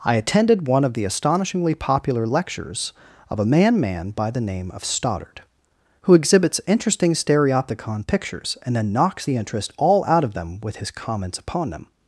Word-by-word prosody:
I 120 - +2
attended 205 - +3
one 135 +2 +4
of 130 -4 -1
the 110 -4 -3
astonishingly 170 - 0
popular 135 -5 -1
lectures 155 +10 -3 0.4
of 110 - -6
a 105 - +1
man 190 - +5
man 95 - -4
by 110 +1 -3
the 125 - -4
name 95 -4 -6
of - - -15
Stoddard, - - -3 0.6
who 180 - +8
exhibits 165 0 +5
interesting 200 -4 +2
stereopticon 130 -8 0
pictures 200 - -3
and 125 -1 -2
then 110 -3 -1
knocks 170 - 0
the 140 -3 -1
interest 105 -1 -5
all 195 -1 +4
out 165 +1 +4
of 115 -7 -3
them 85 +2 -9
with 110 -1 -8
his 100 - -8
comments 95 -6 -6
upon - - -5
them. - - -14
135 Hz, 180 wpm, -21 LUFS, 110-170 Hz, 0.6 s, who